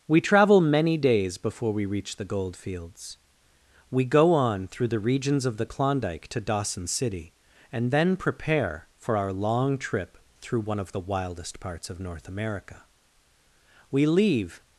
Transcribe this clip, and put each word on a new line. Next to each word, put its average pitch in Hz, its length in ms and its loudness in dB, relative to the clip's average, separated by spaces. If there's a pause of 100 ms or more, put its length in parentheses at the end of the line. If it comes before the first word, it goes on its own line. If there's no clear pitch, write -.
We 160 120 6
travel 202 420 6
many 160 360 4
days 107 400 2
before 110 360 -4
we 104 120 0
reach 98 320 -6
the 104 80 -8
gold 95 300 -6
fields. 87 640 -12 (760)
We 131 120 2
go 151 300 6
on 110 340 2
through 123 200 -4
the 113 120 -2
regions 131 460 0
of 117 120 -2
the 113 80 -2
Klondike 123 640 -4
to - 120 -6
Dawson 101 480 -4
City, 95 460 -6 (380)
and 123 200 -2
then 170 240 2
prepare 131 720 -2 (100)
for 117 180 -2
our 98 160 0
long 117 460 0
trip - 400 -6 (220)
through 117 220 -4
one 104 180 -4
of 95 120 -8
the 101 80 -4
wildest 90 600 -6
parts 87 300 -12
of 90 100 -12
North 87 280 -10
America. 101 560 -8 (1080)
We 139 140 4
leave 156 560 2 (160)